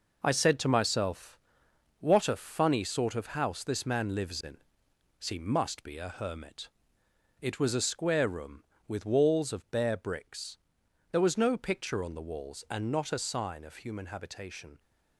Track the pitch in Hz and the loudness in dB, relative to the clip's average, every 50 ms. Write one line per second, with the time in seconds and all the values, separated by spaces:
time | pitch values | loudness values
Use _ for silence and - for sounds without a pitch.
0 | _ _ _ _ - 139 135 - - 160 151 - - 135 127 117 107 - - 117 | _ _ _ _ 0 2 2 6 4 4 4 4 4 4 4 4 4 4 2 2
1 | 101 95 87 - - - - _ _ _ _ _ _ _ _ _ _ _ _ _ | 0 0 -2 -6 -12 -20 -20 _ _ _ _ _ _ _ _ _ _ _ _ _
2 | - 151 185 214 - - 113 - - - - - 156 160 143 113 92 - - - | 4 6 6 6 6 2 -2 -2 -6 -10 2 4 4 4 4 2 0 -2 0 0
3 | 123 113 - 117 107 - - 147 147 107 90 - - 151 131 - - 127 123 120 | 0 0 0 -2 -6 -4 -4 -2 -2 -2 -2 -4 -4 -4 -4 -2 0 0 0 0
4 | 113 101 98 101 98 85 90 80 - 76 - _ _ _ _ _ _ _ _ _ | 0 0 0 -2 -2 -2 -4 -8 -10 -10 -14 _ _ _ _ _ _ _ _ _
5 | _ _ _ _ - - 104 85 80 95 131 165 123 - - - _ - 71 78 | _ _ _ _ -8 -6 -6 -4 -2 0 2 2 0 0 -4 -10 _ -14 -10 -8
6 | 87 92 - - 110 90 82 80 76 69 - - - - _ _ _ _ _ _ | -8 -10 -6 -6 -6 -6 -6 -6 -10 -14 -14 -16 -18 -18 _ _ _ _ _ _
7 | _ _ _ _ _ _ _ _ - 127 - - 147 120 113 123 - - - - | _ _ _ _ _ _ _ _ -6 -6 0 0 0 2 2 2 0 0 -2 0
8 | 165 170 165 156 135 104 87 82 73 71 73 67 _ _ _ _ _ - 110 104 | 0 2 4 4 4 2 0 -4 -8 -10 -12 -16 _ _ _ _ _ -6 -4 -4
9 | - 107 117 139 147 151 160 160 151 135 113 95 _ _ - 117 120 117 110 95 | 0 2 6 6 6 6 6 4 0 -2 -6 -8 _ _ -2 0 2 2 0 0
10 | - 104 90 76 - _ - - - - - _ _ _ _ _ _ _ _ _ | -2 -6 -6 -6 -8 _ -14 -14 -14 -14 -14 _ _ _ _ _ _ _ _ _
11 | _ _ - 170 185 185 - 220 226 247 254 - - - 190 - - - - 101 | _ _ 0 2 2 4 4 4 4 2 2 0 -2 -4 -4 -4 -4 -4 -2 -2
12 | 90 85 80 80 80 82 82 73 69 69 69 - - _ 113 107 107 113 139 156 | -2 -4 -6 -8 -6 -6 -6 -6 -6 -10 -12 -14 -8 _ -4 -4 -2 0 0 -2
13 | 147 - 156 131 - - - 127 110 95 85 76 76 78 - - - 120 110 101 | -2 -2 -4 -4 -4 -4 -4 -4 -4 -4 -6 -10 -12 -14 -16 -12 -10 -8 -8 -8
14 | 95 87 104 98 - - - - 101 92 - - - 78 76 - _ _ _ _ | -8 -8 -8 -10 -10 -10 -10 -12 -12 -12 -12 -14 -14 -16 -20 -20 _ _ _ _
15 | _ _ _ | _ _ _